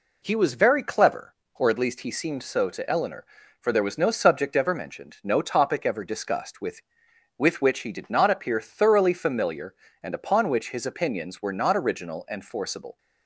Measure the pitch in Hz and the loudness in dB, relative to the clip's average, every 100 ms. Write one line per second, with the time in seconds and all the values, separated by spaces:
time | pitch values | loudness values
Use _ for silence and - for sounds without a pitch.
0 | _ _ - 220 170 123 220 285 - - | _ _ -4 0 0 4 4 4 -2 4
1 | 180 - - _ _ _ 127 110 127 - | 4 4 -16 _ _ _ 0 2 -2 -2
2 | 123 - 160 139 - 127 95 - - 165 | -10 -8 -6 -8 -4 -2 -2 -4 -2 -2
3 | 117 71 _ - _ _ - 110 101 143 | -2 -8 _ -20 _ _ 0 2 0 0
4 | 190 226 185 156 139 139 135 165 76 - | 0 4 4 4 0 0 0 -4 -8 -14
5 | 71 - 101 120 160 165 143 151 127 107 | -18 -12 0 0 2 2 2 0 -2 -4
6 | 92 - - 85 - - 92 - _ _ | -6 -8 -4 -4 -6 -8 -8 -8 _ _
7 | _ _ _ _ 151 - 135 127 123 95 | _ _ _ _ 0 2 0 0 -8 -10
8 | - 120 196 190 - 110 - - 214 208 | -4 2 2 0 -2 -4 -6 0 4 6
9 | 185 180 156 120 90 76 85 _ _ _ | 4 0 -2 0 -2 -4 -10 _ _ _
10 | 92 - - 208 208 120 - 123 131 - | -8 -8 0 0 2 -2 -2 -6 -8 -4
11 | 165 101 82 - 101 95 139 196 123 92 | -4 -2 -6 -6 -6 -2 0 0 0 -4
12 | 85 82 - 104 - 110 92 - - - | -8 -10 -8 -12 -8 -8 -6 -8 -14 -18
13 | _ _ | _ _